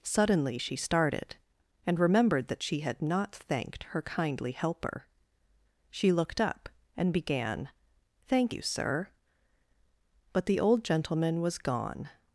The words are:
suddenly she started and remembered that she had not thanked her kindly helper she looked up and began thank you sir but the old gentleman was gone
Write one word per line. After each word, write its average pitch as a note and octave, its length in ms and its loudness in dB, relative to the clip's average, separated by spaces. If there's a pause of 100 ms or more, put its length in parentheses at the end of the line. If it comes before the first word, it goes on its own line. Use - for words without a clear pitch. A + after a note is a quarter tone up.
suddenly E3+ 540 2
she C3 200 -6
started - 600 0 (500)
and F3 140 0
remembered F3+ 480 4
that - 140 -6
she D3 180 -4
had C#3 220 -4
not F3 320 -2
thanked - 500 -6
her - 180 -6
kindly C#3 500 -4
helper - 540 -4 (840)
she F#3+ 220 2
looked E3+ 280 0
up - 280 -2 (280)
and F3+ 160 0
began C#3 580 -2 (580)
thank B3+ 280 2
you - 100 -8
sir C#3 480 -4 (1200)
but F#3 120 0
the G3 140 2
old A3+ 240 4
gentleman E3 580 0
was E3+ 160 -2
gone A#2+ 520 -6 (240)